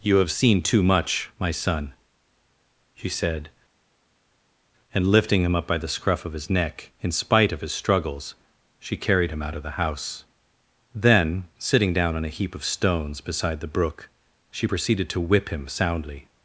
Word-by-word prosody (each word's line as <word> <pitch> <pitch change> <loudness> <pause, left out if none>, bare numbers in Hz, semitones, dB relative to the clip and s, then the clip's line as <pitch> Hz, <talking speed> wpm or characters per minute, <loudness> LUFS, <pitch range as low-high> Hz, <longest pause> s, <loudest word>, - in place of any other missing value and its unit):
'You 100 -2 +5
have 95 -4 +3
seen 105 - +4
too 110 - +4
much, 90 -2 +2
my - - -1
son,' 75 -3 -3 1.0
she - - -6
said, 80 -2 -3 1.4
and 95 -1 +1
lifting 100 -2 +5
him 90 0 +1
up 85 - -1
by - - 0
the - - -7
scruff - - -1
of 80 - -8
his 75 +4 -8
neck 90 -4 -1
in 90 - -3
spite 105 +4 +4
of 85 - -7
his - - -4
struggles, 70 0 -1 0.4
she - - -6
carried 90 -3 +2
him 75 -1 -7
out 75 +1 -6
of 80 - -8
the 75 +3 -7
house. 80 -5 -4 0.7
Then, 95 -6 +4
sitting 105 -10 +2
down 85 -3 +1
on 80 0 -3
a 80 - -8
heap 95 -1 -5
of - - -9
stones 75 -6 -1
beside 85 -2 -3
the 85 - -7
brook, 80 0 -3 0.4
she - - -2
proceeded 100 -5 0
to 90 - -2
whip 100 +3 +2
him 70 -4 -7
soundly. 80 -5 -3
85 Hz, 175 wpm, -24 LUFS, 80-95 Hz, 1.4 s, You